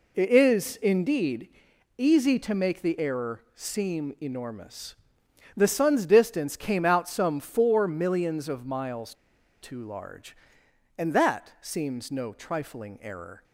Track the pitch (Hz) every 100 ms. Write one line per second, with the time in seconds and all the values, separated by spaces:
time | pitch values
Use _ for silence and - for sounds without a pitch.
0 | _ - 190 247 277 220 - - 208 190
1 | 175 294 156 117 - _ _ _ _ -
2 | 262 320 254 254 - 202 185 170 170 160
3 | 147 127 117 113 _ _ - 214 196 165
4 | 147 - 147 127 120 107 - - - -
5 | _ _ _ _ - - 202 - 294 285
6 | 165 214 226 170 147 - - 196 170 175
7 | - - 180 143 - 233 233 220 196 156
8 | 180 180 175 156 143 131 123 131 131 120
9 | 110 - _ _ _ _ - 127 107 101
10 | 95 90 - - _ _ _ _ _ -
11 | 165 156 320 110 - _ - 185 143 123
12 | - 135 117 101 - 165 143 123 104 98
13 | 107 92 87 98 _